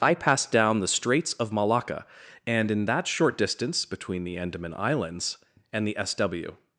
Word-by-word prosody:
I 170 - +6
passed 140 -5 +3
down 110 -1 +5
the 95 - -2
Straits 135 - +2
of 115 -2 -4
Malacca, 110 +3 0 0.4
and 110 -2 +2
in 105 -1 0
that - - +1
short - - +2
distance - - 0
between 90 -1 -7
the 90 0 -7
Andaman 85 -2 -7
Islands, 95 - -2 0.3
and 110 -1 -1
the 105 - -3
S - - -1
W. - - -3
110 Hz, 175 wpm, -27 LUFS, 90-120 Hz, 0.4 s, I